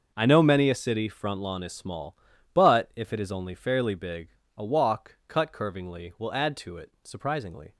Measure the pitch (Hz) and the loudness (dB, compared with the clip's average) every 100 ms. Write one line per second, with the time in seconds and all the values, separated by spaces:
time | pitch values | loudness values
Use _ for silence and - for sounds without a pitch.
0 | _ - 113 156 151 143 139 123 - 110 | _ 0 6 8 8 6 4 0 -2 -2
1 | 110 - 104 98 98 92 90 - 95 85 | -4 -6 -6 -4 -6 -6 -8 -10 -8 -8
2 | 73 _ _ _ _ - 185 117 - - | -10 _ _ _ _ 4 6 6 2 -10
3 | 113 107 95 95 92 92 127 131 120 95 | -6 -6 -4 -6 -8 -8 -2 0 0 -4
4 | 90 85 82 _ _ - 107 151 127 107 | -6 -10 -12 _ _ -12 -2 2 2 0
5 | - _ _ 160 156 - 104 92 90 87 | -8 _ _ -4 -4 -4 -8 -6 -10 -10
6 | 87 - 110 131 151 143 - 85 76 _ | -14 -8 -6 -2 -2 -4 -12 -12 -14 _
7 | - - 139 151 101 76 78 | -18 -8 -6 -6 -8 -14 -18